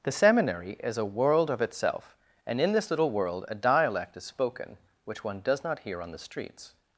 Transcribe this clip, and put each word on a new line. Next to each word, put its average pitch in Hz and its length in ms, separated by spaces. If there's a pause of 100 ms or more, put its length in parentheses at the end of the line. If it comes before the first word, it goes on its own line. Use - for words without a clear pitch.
The - 80
Seminary 123 720
is 113 140
a 110 80
world 143 460
of 120 100
itself, - 540 (320)
and 117 120
in 175 120
this 214 180
little 156 220
world 95 360
a 110 80
dialect 120 640
is - 80
spoken - 540 (260)
which - 220
one 98 160
does 135 220
not 160 180
hear 90 200
on 85 100
the 80 60
streets. - 560 (240)